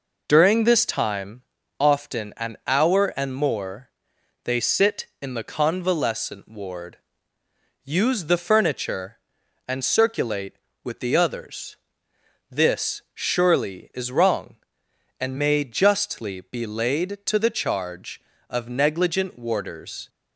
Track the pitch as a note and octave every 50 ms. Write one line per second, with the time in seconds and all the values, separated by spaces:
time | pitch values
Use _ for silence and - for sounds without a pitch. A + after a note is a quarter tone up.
0 | _ _ _ _ _ - D3 D#3 E3+ G3 A3 A#3 A3 A3+ A#3+ G#3+ - - - D3+
1 | A#2+ G#2+ G#2 G2 G2 G2 A2 B2+ _ _ _ _ _ _ _ _ C#3+ D3 D3 C3+
2 | - _ - A#2 G#2+ G#2 - - A2+ A2+ A2+ _ _ - C3 C#3 D#3 E3+ F#3 G3
3 | G3+ F#3+ - C3+ C#3 C3+ B2+ C3+ D3 C#3+ A#2 G#2 G2 F#2+ F#2+ A#2+ C3 _ _ _
4 | _ _ _ _ _ _ _ _ _ - B2 A#2+ - - - - G3 G#3 - -
5 | - _ _ _ - C3+ B2+ A#2 A2 - - - D3+ D#3 F3 F#3 E3+ F#3 F3+ D#3+
6 | C3+ A#2 A2 - - - G#2 G2+ - - A2+ G#2+ G2+ F#2 F2+ F2 E2+ F2+ F2 _
7 | _ _ _ _ _ _ _ _ _ _ _ _ _ _ _ _ _ C3+ D3 F3
8 | G#3+ B3+ C4 G#3+ E3 D3 F3 E3+ - - G#3+ A3 G#3 E3 C#3 - - - G#2 F#2+
9 | F#2 G2 _ _ _ _ _ _ _ _ _ _ _ - C3 C3 B2+ - - -
10 | A3+ A3 - - C3 A2+ G#2+ G2+ G2 G2 _ _ _ _ _ _ _ B2 A2+ _
11 | C3 B2 C3+ E3 F3+ D3 A2+ F2 D2+ - - - - - - _ _ _ _ _
12 | _ _ _ _ _ _ _ _ _ _ B2 C3+ D#3+ C#3+ A2 - - - - -
13 | _ _ _ - - - - - F3+ F3+ E3+ C#3 A#2 G2+ F#2+ F#2 - - _ B2+
14 | B2 A#2+ B2+ D3+ F3+ G3 D3 G2 F2 G2 A#2 _ _ _ _ _ _ _ _ _
15 | _ _ _ _ C3 C3+ C3 C#3+ D3 D3 D3 D3 C#3+ B2 G#2+ - F#3 G3+ G3+ G3
16 | - - - - A#2 G#2 F#2+ F#2 F2+ _ - A#2+ A#2 G#2+ G#2+ A2 A#2 B2 C#3 D#3
17 | F3+ F3+ G3+ - _ - - G#3 G3+ A#3 A3+ - - C3+ G#2+ G2 F2+ F2+ F2 F2+
18 | G#2+ - - - _ _ _ _ _ _ A#2+ B2 A2+ A#2 B2 C3 C#3+ D3+ D#3 E3
19 | F3+ F3 - F#3 F#3+ F3+ - B2 A#2 A#2 A2+ G#2 F#2 F#2+ E2+ D#2+ E2 - - -
20 | - _ _ _ _ _ _